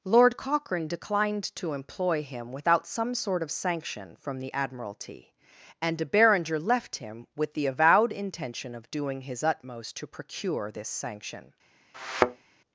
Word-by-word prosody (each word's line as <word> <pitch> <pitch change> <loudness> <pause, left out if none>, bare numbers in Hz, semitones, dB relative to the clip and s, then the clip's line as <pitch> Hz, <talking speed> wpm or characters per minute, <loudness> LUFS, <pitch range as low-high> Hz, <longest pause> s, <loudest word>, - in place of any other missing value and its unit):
Lord 240 +5 +8
Cochrane 265 - -1
declined 205 +5 0
to 170 -5 -3
employ 155 +3 -1
him 120 -4 -9
without 160 +5 +3
some 230 +2 -2
sort 195 -7 0
of 150 - -7
sanction 160 - -3
from 135 -2 -7
the 130 0 -7
Admiralty, 125 - -6 0.5
and 165 0 0
De 160 - -1
Berenger 190 -3 +6
left 235 +10 0
him 110 +2 -12
with 150 0 -2
the 145 -2 0
avowed 160 - +7
intention 135 -11 -6
of 115 -1 -14
doing 140 -3 -4
his 130 -1 -7
utmost 125 -7 -2
to - - -7
procure 105 0 -5
this 105 0 -9
sanction. 105 -1 -7
155 Hz, 145 wpm, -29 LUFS, 130-190 Hz, 0.5 s, Lord